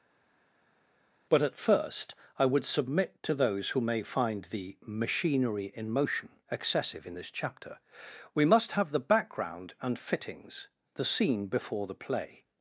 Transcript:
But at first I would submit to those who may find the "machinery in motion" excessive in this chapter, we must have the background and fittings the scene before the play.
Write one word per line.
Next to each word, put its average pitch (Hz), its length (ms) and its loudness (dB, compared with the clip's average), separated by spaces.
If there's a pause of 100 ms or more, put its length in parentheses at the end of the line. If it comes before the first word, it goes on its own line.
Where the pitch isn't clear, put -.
(1300)
But 147 140 8
at 143 140 -2
first - 580 0 (220)
I 135 80 6
would 131 200 4
submit 147 580 0
to 156 120 0
those 107 360 2
who 131 100 2
may 113 220 0
find 110 420 0
the 98 360 -8
"machinery 113 960 0
in 110 160 -6
motion" - 400 -2 (200)
excessive - 540 -2
in 87 120 -8
this - 160 -10
chapter, - 480 -10 (540)
we 151 120 4
must 220 280 6
have 180 180 2
the 143 80 0
background 92 840 0
and 123 180 -2
fittings - 720 -6 (260)
the 135 100 -4
scene 110 420 2
before 101 400 -2
the 95 80 -8
play. - 520 -6 (140)